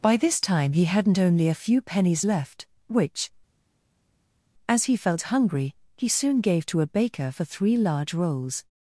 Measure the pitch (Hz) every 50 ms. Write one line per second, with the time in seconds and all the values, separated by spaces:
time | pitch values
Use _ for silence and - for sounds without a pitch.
0 | - 214 226 226 - 339 330 - - - 185 156 139 139 143 170 180 160 180 214
1 | 196 214 185 190 185 180 175 170 160 160 160 - - - 240 262 - - 170 202
2 | 185 180 170 156 196 208 208 160 135 - - - - _ _ _ _ _ 220 240
3 | 165 - _ - - - _ - _ _ _ _ _ _ _ _ _ _ _ _
4 | _ _ _ _ _ _ _ _ _ _ _ - _ - 233 233 - - 254 208
5 | - 190 170 170 - - 233 269 254 196 151 139 135 139 - _ - _ _ -
6 | 254 226 - - - 277 277 254 208 202 175 165 160 - - 165 156 151 - 208
7 | 233 233 - - 139 131 131 - 170 - - - 196 208 233 240 220 175 151 143
8 | 147 147 - 170 175 170 143 131 127 131 127 - - _ _ _